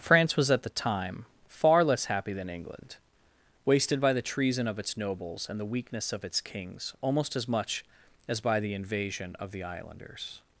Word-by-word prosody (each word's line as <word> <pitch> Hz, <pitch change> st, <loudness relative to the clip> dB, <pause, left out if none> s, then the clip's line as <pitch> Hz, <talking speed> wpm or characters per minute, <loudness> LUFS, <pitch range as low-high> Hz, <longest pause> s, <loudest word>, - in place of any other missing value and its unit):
France 165 Hz, -1 st, +7 dB
was 145 Hz, -2 st, +4 dB
at 130 Hz, -, +5 dB
the -, -, -5 dB
time 95 Hz, -5 st, -3 dB, 0.2 s
far 160 Hz, +2 st, +7 dB
less 135 Hz, -6 st, +3 dB
happy 100 Hz, 0 st, -2 dB
than 95 Hz, -2 st, -7 dB
England 85 Hz, -1 st, -12 dB, 0.7 s
wasted 140 Hz, +1 st, +4 dB
by 135 Hz, -1 st, +6 dB
the 125 Hz, -, 0 dB
treason 130 Hz, -2 st, 0 dB
of 110 Hz, -1 st, -3 dB
its 105 Hz, -, -4 dB
nobles 95 Hz, -5 st, -5 dB
and 105 Hz, -, -6 dB
the 105 Hz, -, -5 dB
weakness 120 Hz, 0 st, -4 dB
of -, -, -6 dB
its -, -, 0 dB
kings 95 Hz, -2 st, -8 dB
almost 145 Hz, +3 st, 0 dB
as 125 Hz, -2 st, -2 dB
much 115 Hz, -4 st, -1 dB, 0.4 s
as 115 Hz, -2 st, -2 dB
by 110 Hz, -2 st, +2 dB
the 105 Hz, -1 st, -3 dB
invasion 100 Hz, -2 st, -4 dB
of 100 Hz, -2 st, -9 dB
the 95 Hz, -2 st, -8 dB
islanders. 90 Hz, -1 st, -11 dB
110 Hz, 185 wpm, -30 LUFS, 100-135 Hz, 0.7 s, France